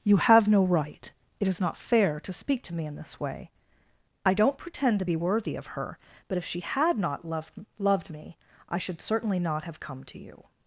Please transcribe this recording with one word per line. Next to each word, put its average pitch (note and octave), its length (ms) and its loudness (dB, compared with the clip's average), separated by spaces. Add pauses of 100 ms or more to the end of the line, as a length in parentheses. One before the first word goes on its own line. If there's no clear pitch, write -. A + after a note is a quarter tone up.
"You G3+ 140 6
have A3 300 8
no G#3 160 6
right, D#3+ 480 0 (280)
it G3 80 2
is F#3 140 -2
not F3+ 160 -2
fair, F#3 440 2
to - 120 -10
speak - 300 -2
to E3+ 100 -8
me E3 140 -4
in D3 80 -8
this D3+ 240 -14
way. C#3 320 -6 (760)
I F#3 80 4
don't G#3+ 240 2
pretend B3+ 420 0
to F#3 60 -2
be E3 140 0
worthy F3+ 400 -2
of - 180 -10
her, - 240 -8 (300)
but F3+ 100 -2
if E3+ 80 -6
she - 140 -4
had D4 380 0
not D#3 280 -4
loved D#3+ 280 -6 (260)
loved G3 320 0
me D3+ 240 -14 (340)
I F3 80 -2
should E3+ 240 -6
certainly A3 380 -2
not D#3 240 -2
have E3+ 160 -12
come C3 240 -10
to - 160 -14
you." - 240 -18 (220)